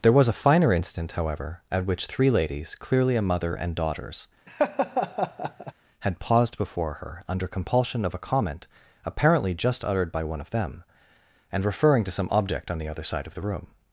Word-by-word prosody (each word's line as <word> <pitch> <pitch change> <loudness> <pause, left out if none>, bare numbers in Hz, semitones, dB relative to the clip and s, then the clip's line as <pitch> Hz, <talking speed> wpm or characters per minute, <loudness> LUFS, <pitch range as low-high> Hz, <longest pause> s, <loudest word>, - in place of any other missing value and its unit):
There 115 - +9
was 140 +1 +8
a 115 - -1
finer 155 - +7
instant, 85 -1 -2
however, 80 +1 -5
at 95 0 0
which 90 -2 -1
three 130 0 +3
ladies, 80 - 0
clearly 130 -1 +2
a 115 - +2
mother 90 -3 0
and 85 -1 -4
daughters, 80 -2 -4 1.7
had 95 -3 -2
paused 120 0 +3
before 85 -6 -3
her - - -12
under 95 0 -3
compulsion 120 +4 0
of 90 - -2
a - - -7
comment - - -2 0.4
apparently 150 - +3
just 125 +8 +1
uttered 95 -4 0
by 80 0 -3
one 80 -1 -5
of - - -14
them 105 -6 -3 0.7
and 95 +1 -1
referring 125 +5 +5
to 95 - -5
some 90 0 0
object 100 -4 0
on 85 - -2
the 80 -1 -5
other 75 0 -8
side - - -1
of - - -13
the - - -9
room. 100 0 -5
95 Hz, 185 wpm, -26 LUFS, 85-115 Hz, 1.7 s, There